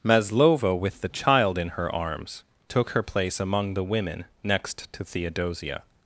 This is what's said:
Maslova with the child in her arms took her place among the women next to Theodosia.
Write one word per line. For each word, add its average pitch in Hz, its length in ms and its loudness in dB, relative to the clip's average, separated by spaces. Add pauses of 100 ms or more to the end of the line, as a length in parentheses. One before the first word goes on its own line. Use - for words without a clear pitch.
Maslova 113 720 4
with 92 240 -2
the 92 80 -4
child 110 500 2
in 85 100 -4
her 87 240 -4
arms 82 500 -6 (240)
took - 240 0
her 113 120 0
place 95 360 -2
among 98 360 0
the 95 80 -2
women 92 420 -4 (180)
next - 500 -2
to - 100 -10
Theodosia. 87 800 -4 (220)